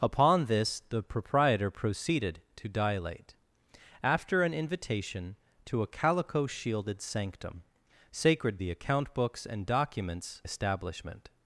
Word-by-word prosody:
Upon 150 +2 +6
this 110 -1 +2
the 115 -2 -2
proprietor 110 +1 +3
proceeded 100 - -1
to 110 - -10
dilate, 100 -5 -2 0.7
after 180 +4 +3
an 170 -2 +2
invitation 110 - -4 0.3
to 115 -4 -1
a - - -3
calico 155 - +1
shielded 105 -5 -4
sanctum, 95 -5 -6 0.5
sacred 130 -11 +3
the 95 -2 -4
account 140 +11 -1
books 120 -1 -1
and 105 -5 -7
documents 110 -10 -2
establishment. 95 -3 -5
110 Hz, 115 wpm, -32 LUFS, 95-145 Hz, 0.7 s, Upon